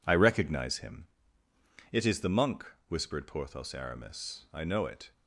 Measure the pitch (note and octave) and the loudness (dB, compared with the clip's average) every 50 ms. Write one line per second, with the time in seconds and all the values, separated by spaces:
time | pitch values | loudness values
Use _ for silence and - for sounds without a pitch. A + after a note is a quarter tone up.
0 | _ - F2 F2 G2+ A2+ A2+ - F2 D2+ D#2 C#2 B1 B1+ - - - A1 - - | _ 4 6 8 8 8 6 4 0 0 -2 -2 -2 -4 -6 -8 -8 -12 -14 -16
1 | E2+ _ _ _ _ _ _ _ _ _ _ _ _ _ _ - - _ - A#2 | -18 _ _ _ _ _ _ _ _ _ _ _ _ _ _ -20 -16 _ 0 2
2 | G#2+ A2+ G2 - - F2+ F#2 A2 C#3 C#3 G2 - - - - _ _ _ E2+ D#2+ | 4 4 2 2 2 2 4 4 4 2 0 -6 -10 -18 -20 _ _ _ -4 -4
3 | - - - D2+ C#2 - - D#2 C#2 C2 - C2 C2+ - - C2 C2 B1 B1 B1 | -4 -4 -4 -6 -6 -6 -6 -6 -6 -6 -8 -10 -10 -8 -8 -8 -8 -8 -8 -10
4 | A#1 A1 - - - - - - - _ - D2+ E2 E2 F#2+ G#2+ F#2 A#1+ - - | -12 -14 -12 -10 -10 -10 -12 -14 -18 _ -8 -6 -2 0 0 0 0 -2 -6 -10
5 | - - _ _ _ | -18 -20 _ _ _